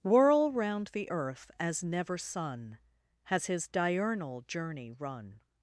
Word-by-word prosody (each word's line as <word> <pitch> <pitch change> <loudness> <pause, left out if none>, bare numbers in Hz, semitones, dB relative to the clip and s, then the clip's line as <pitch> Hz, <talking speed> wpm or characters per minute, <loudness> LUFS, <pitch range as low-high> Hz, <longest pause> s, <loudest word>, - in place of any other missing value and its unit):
Whirl 280 +8 +8
round 210 -4 -1
the 200 -4 -4
earth 135 -7 -4
as 170 +2 -1
never 180 +1 -2
sun 125 - -6 0.5
Has 185 -3 +1
his 175 -3 -1
diurnal 175 - 0
journey 150 -5 -6
run. 120 -6 -10
170 Hz, 130 wpm, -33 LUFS, 135-200 Hz, 0.5 s, Whirl